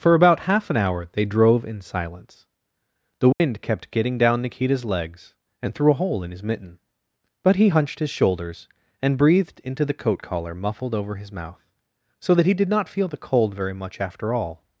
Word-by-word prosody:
For 170 0 +7
about 175 +1 +6
half 210 +2 +2
an - - +1
hour 90 -5 -1
they 105 +2 0
drove 110 +3 +4
in 110 -1 -9
silence. 90 -2 -9 0.7
The 125 - +6
wind 130 -6 +1
kept 110 - -4
getting 120 +2 -1
down 120 0 +4
Nikita's 125 +1 -2
legs 85 -4 -6 0.3
and - - -4
through 150 0 +4
a 145 - +1
hole 180 - -2
in 85 - -9
his 90 +2 -13
mitten, 100 -5 -6 0.6
but 190 +1 +5
he 215 +2 +6
hunched 155 -7 +2
his 155 -2 -2
shoulders 85 -6 -1 0.3
and 135 0 +1
breathed 165 +5 +4
into 130 +3 -2
the 145 0 -4
coat 110 -7 -1
collar 85 -1 -6
muffled 105 +6 -5
over 105 0 -4
his 100 +1 -13
mouth, 85 -1 -11 0.6
so 180 - +4
that 170 -1 +4
he 190 - +4
did 200 0 +1
not 210 -1 0
feel 195 -2 -1
the 150 - -8
cold 115 -8 0
very 95 -1 -4
much 95 0 -10
after 105 +4 -4
all. 85 -9 -5
115 Hz, 205 wpm, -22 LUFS, 95-150 Hz, 0.7 s, For